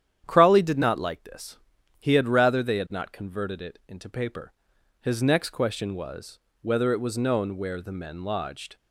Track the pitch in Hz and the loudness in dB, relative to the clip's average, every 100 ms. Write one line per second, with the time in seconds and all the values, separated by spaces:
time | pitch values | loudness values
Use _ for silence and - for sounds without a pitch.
0 | _ _ - 170 175 202 165 139 131 110 | _ _ 2 8 8 8 4 0 0 0
1 | 87 82 - - - - _ _ _ _ | -4 -8 -16 -18 -18 -20 _ _ _ _
2 | 143 143 120 123 123 127 123 104 92 95 | 2 2 4 4 4 2 -2 -2 -2 -6
3 | - - 98 95 98 92 87 - _ 95 | -8 -10 -10 -6 -6 -8 -12 -16 _ -16
4 | 98 123 120 - - _ _ _ _ _ | -12 -6 -6 -8 -16 _ _ _ _ _
5 | 127 117 131 165 - - 117 - 104 92 | -4 0 2 0 -2 -4 -4 -2 -6 -6
6 | 73 65 - - _ _ 110 117 123 113 | -10 -12 -16 -20 _ _ -2 0 2 0
7 | 120 113 131 120 98 95 95 90 90 95 | -2 -2 0 0 -2 -4 -6 -6 -8 -10
8 | 80 82 95 104 73 73 - - _ | -10 -10 -6 -6 -6 -12 -18 -20 _